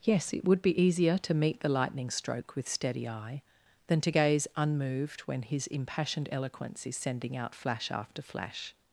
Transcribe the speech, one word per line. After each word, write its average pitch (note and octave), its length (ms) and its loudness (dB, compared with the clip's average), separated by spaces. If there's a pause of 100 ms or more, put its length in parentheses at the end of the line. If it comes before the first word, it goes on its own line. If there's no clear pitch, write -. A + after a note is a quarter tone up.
Yes, G#3+ 300 2
it - 120 -6
would F#3 160 6
be F3+ 200 4
easier F3 400 6
to - 160 0
meet D3+ 260 2
the D3+ 80 0
lightning C3 400 0
stroke - 460 -6
with C3 140 -4
steady B2 400 -2
eye A2+ 340 -8 (460)
than E3 140 4
to E3 80 2
gaze D3+ 380 4 (100)
unmoved C#3+ 680 0
when C3 200 -4
his C#3 260 -4
impassioned C#3+ 600 -4
eloquence C3 560 -6
is B2 100 -6
sending B2 400 -4
out A#2+ 180 -6
flash - 380 -4
after A2 300 -6
flash. - 520 -8 (180)